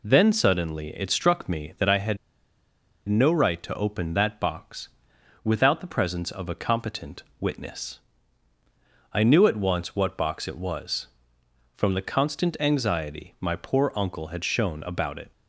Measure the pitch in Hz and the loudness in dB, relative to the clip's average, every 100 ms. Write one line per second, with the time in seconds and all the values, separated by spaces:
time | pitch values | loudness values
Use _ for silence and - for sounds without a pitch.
0 | 104 139 214 214 104 90 82 78 76 - | 6 6 6 4 2 2 0 -4 -6 -6
1 | 98 - 175 170 - 80 76 - 95 101 | -4 0 0 0 -2 -6 -6 -2 0 2
2 | 104 104 _ _ _ _ _ _ _ _ | 0 -6 _ _ _ _ _ _ _ _
3 | 101 107 135 170 107 85 - - 104 - | -2 2 4 4 2 0 -6 -2 -2 -2
4 | 85 87 104 - 85 80 - - - _ | 0 2 0 0 -4 -4 -14 -16 -16 _
5 | _ _ _ _ 110 110 135 160 180 - | _ _ _ _ -2 4 4 2 -4 -2
6 | 90 87 87 - 87 85 - 117 - - | -2 -2 -6 -6 -8 -6 -2 -2 -2 -10
7 | 76 71 - _ 98 - - - - - | -12 -14 -20 _ -4 -4 -12 -10 -12 -14
8 | _ _ _ _ _ _ _ _ _ _ | _ _ _ _ _ _ _ _ _ _
9 | _ 107 110 156 202 107 95 90 - - | _ 2 6 8 6 4 0 0 -2 -2
10 | 92 - 78 78 - 69 92 76 - - | -2 0 -2 -2 -8 -6 -6 -6 -6 -8
11 | - _ _ _ _ _ _ _ 101 92 | -8 _ _ _ _ _ _ _ 0 0
12 | - - 151 - 175 156 147 147 117 85 | -2 0 0 0 -4 0 0 0 0 -2
13 | 76 73 - _ 90 85 - 131 143 104 | -4 -10 -16 _ -4 -4 -2 0 2 0
14 | 95 - 80 87 - - 101 78 90 85 | -2 -4 -6 -6 -4 0 0 -2 -6 -4
15 | 76 76 - _ | -4 -6 -14 _